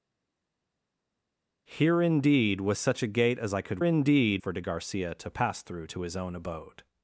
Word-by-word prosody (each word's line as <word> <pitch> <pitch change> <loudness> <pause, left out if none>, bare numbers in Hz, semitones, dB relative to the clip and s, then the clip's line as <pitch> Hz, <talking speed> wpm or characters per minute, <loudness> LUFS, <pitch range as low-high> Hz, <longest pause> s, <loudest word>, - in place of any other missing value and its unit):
Here 170 +3 +2
indeed 145 - +3
was 100 +1 -1
such 130 -1 0
a 125 - 0
gate 120 +3 +2
as 105 -3 -5
I 100 - -1
could - - -8
indeed 145 - +3
for 95 -1 -7
de 95 - -6
Garcia 90 -1 -5
to - - -11
pass - - -2
through 85 -2 -12
to 90 - -9
his 85 +1 -7
own 90 -1 -7
abode. 85 -2 -12
100 Hz, 170 wpm, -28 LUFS, 90-140 Hz, -, indeed